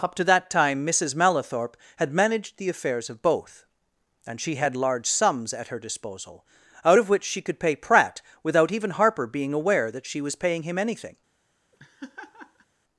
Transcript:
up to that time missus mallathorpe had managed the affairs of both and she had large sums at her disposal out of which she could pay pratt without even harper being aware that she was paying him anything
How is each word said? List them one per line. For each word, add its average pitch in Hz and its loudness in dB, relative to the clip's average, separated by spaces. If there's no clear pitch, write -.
up 185 -4
to 185 -4
that 185 4
time 143 2
missus 160 -2
mallathorpe 143 0
had 147 -2
managed 208 -2
the 190 -4
affairs 127 -6
of 113 -16
both - 0
and 117 -12
she 160 -6
had 135 -2
large 127 -2
sums 135 0
at 117 -10
her 120 -10
disposal 104 -12
out 180 8
of 214 2
which 196 2
she - -6
could - -8
pay 160 0
pratt 185 4
without 160 4
even 208 -4
harper 190 2
being 139 -4
aware 151 0
that 127 -12
she 151 -8
was 143 -6
paying 170 -2
him 175 -4
anything - -6